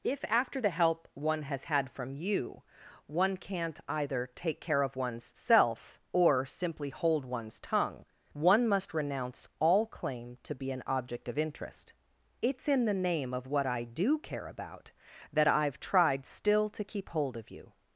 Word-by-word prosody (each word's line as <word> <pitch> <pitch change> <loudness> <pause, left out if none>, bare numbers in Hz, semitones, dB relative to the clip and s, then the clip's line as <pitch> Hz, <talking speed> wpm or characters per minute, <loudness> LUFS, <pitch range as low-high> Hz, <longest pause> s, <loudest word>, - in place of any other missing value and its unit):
If 275 - -2
after 250 +4 +1
the 210 -6 +2
help 165 -1 +1
one 155 +2 -1
has 140 -1 -4
had 140 -4 +1
from 130 +1 -7
you 180 -2 -3 0.4
one 185 +5 +1
can't 170 -4 -5
either 135 -4 -2
take 165 -3 -3
care 155 -4 +1
of 135 -1 -1
one's 120 -2 -2
self 120 - +4
or 150 -7 +4
simply 150 -1 -2
hold 155 0 0
one's 115 -3 -3
tongue, - - -1 0.3
one 185 +10 +5
must 195 -4 +1
renounce 140 -5 -2
all 180 +7 +5
claim 125 - -7
to 150 - -4
be 135 0 -5
an 130 -1 -5
object 125 -2 -3
of 120 - -5
interest. 155 0 -2 0.5
It's 255 +4 0
in 265 -4 +4
the 210 - +2
name 170 -9 -1
of 125 0 -4
what 140 0 0
I 125 -2 -1
do 180 - +1
care 305 - -8
about - - -11 0.4
that 155 -1 +4
I've 145 -2 +2
tried 155 -8 +3
still 210 0 +4
to 210 0 -5
keep 200 -1 -7
hold 145 -7 -2
of 115 - -11
you. - - -15
150 Hz, 175 wpm, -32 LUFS, 130-185 Hz, 0.5 s, one